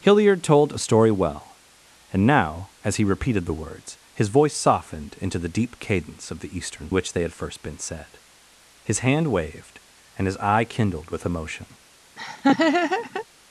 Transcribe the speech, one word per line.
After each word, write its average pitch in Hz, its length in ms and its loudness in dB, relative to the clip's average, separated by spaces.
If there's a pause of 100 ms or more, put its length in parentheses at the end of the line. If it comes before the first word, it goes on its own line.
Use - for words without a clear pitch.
Hilliard 202 420 6
told 147 300 4
a - 60 -8
story 113 320 4
well, 82 480 -2 (520)
and 95 140 2
now, 95 460 2 (120)
as 104 120 -2
he 113 80 0
repeated 98 420 0
the 87 80 -4
words, - 460 -12 (160)
his 110 140 0
voice 143 260 4
softened 80 680 -2
into 95 160 -4
the 85 100 -4
deep 104 300 -4
cadence - 540 -4
of 82 80 -10
the - 180 -12
Eastern 78 340 -12
which 92 220 -2
they 90 80 -2
had 82 100 -4
first - 320 -12
been 73 160 -12
said; - 400 -14 (640)
his 101 160 -2
hand 143 320 2
waved 80 480 -4 (380)
and 95 100 -2
his 92 100 -2
eye 107 280 2
kindled 87 460 -2
with 82 140 -8
emotion. 82 520 -6 (1700)